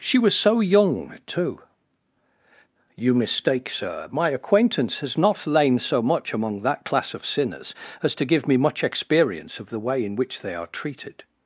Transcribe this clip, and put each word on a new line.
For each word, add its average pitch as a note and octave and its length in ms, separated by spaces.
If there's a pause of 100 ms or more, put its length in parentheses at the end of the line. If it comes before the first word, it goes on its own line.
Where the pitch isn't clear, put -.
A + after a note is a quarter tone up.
She - 140
was A#3 180
so A3+ 260
young, F3+ 640
too." - 340 (1300)
"You B2 180
mistake, B2 560
sir; D#2+ 400
my D#3 220
acquaintance D3+ 680
has C3+ 180
not G3 300
lain D3 320
so A#2+ 240
much C3+ 320
among A2 300
that C#3 220
class - 280
of - 100
sinners G2 520 (260)
as D3+ 140
to C#3+ 100
give D3 220
me C3+ 100
much C#3 260
experience B2+ 760
of G#2 100
the A2+ 100
way B2 240
in G2+ 120
which B2+ 260
they F#2 140
are E2+ 100
treated. - 580 (220)